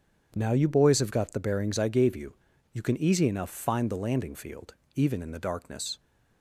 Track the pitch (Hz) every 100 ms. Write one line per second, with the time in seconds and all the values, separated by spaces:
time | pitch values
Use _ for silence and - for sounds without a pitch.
0 | _ _ _ 107 110 123 151 143 147 135
1 | 117 117 104 104 104 98 104 104 110 123
2 | 127 76 71 _ _ _ _ 120 120 123
3 | 160 180 139 98 90 - - 117 120 95
4 | 107 131 78 69 73 73 - _ _ -
5 | 143 104 80 82 95 87 - 69 - -
6 | _ _ _ _